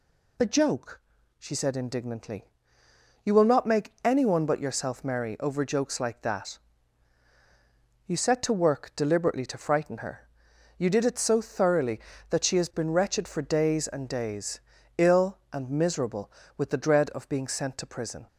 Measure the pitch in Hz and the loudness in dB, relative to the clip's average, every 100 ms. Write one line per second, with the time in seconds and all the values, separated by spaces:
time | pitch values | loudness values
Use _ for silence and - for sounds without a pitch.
0 | _ _ _ _ 247 285 302 131 - - | _ _ _ _ 0 2 2 0 -8 -20
1 | _ _ _ _ - 143 143 131 127 127 | _ _ _ _ -10 -4 -2 -2 -4 -6
2 | 120 113 - 110 _ _ _ _ _ _ | -6 -8 -8 -12 _ _ _ _ _ _
3 | _ _ - 208 214 247 226 220 - _ | _ _ 4 6 6 4 4 0 -2 _
4 | 226 269 247 170 156 143 139 - 135 123 | 2 4 4 2 2 0 -2 -4 -6 -6
5 | 135 123 117 107 147 139 139 143 135 - | -4 -4 -4 -4 -4 -2 -2 -2 -2 -4
6 | 123 - 120 98 - - _ _ _ _ | -6 -4 -6 -6 -8 -18 _ _ _ _
7 | _ _ _ _ _ _ _ _ _ _ | _ _ _ _ _ _ _ _ _ _
8 | - 175 - 247 - 202 170 139 - - | -8 -2 0 0 0 2 2 2 -6 -4
9 | 147 170 170 - 123 127 - 147 151 113 | 0 2 2 -2 -8 -10 -2 -2 -2 -10
10 | 104 - _ _ _ _ _ _ 180 214 | -10 -12 _ _ _ _ _ _ 2 2
11 | 240 240 - 226 214 - 185 175 123 110 | 2 -2 0 0 0 0 2 2 0 -4
12 | - - - 165 - 180 170 - 160 165 | -10 -20 -4 -2 2 0 0 -2 0 0
13 | 196 - 175 - 139 156 156 156 147 139 | 0 -2 -4 -8 0 2 2 0 -4 -8
14 | 131 127 113 104 - - _ _ _ - | -6 -4 -4 -6 -8 -12 _ _ _ 2
15 | 175 180 185 - _ 139 127 143 170 165 | 6 6 4 -4 _ -10 -4 0 0 0
16 | 120 104 101 - - - 139 139 156 147 | -4 -4 -10 -16 -20 -8 -4 -2 4 4
17 | 147 135 - 139 131 - 135 - - - | 4 -4 -6 -6 -4 -6 -6 -8 -12 -10
18 | 113 85 - | -10 -10 -18